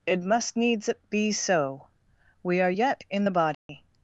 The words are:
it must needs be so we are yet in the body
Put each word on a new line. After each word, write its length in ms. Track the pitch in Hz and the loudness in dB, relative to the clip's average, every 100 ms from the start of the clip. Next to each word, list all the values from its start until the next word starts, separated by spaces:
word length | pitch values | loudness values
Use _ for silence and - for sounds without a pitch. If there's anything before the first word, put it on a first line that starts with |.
| - | 0
it 160 | 185 | -2
must 340 | 180 233 - - | 0 0 0 0
needs 320 | 240 226 220 - _ | 0 0 -4 -8 _
be 220 | 208 214 | -2 0
so 560 | 208 - 175 139 135 - _ _ _ _ _ | -2 0 0 0 -6 -18 _ _ _ _ _
we 200 | 180 180 | -2 2
are 100 | 185 | 2
yet 340 | 185 254 - - | 2 0 -2 -4
in 160 | 202 | -2
the 80 | 202 | 0
body 540 | 180 160 147 - 147 _ _ | 2 0 -2 -12 -20 _ _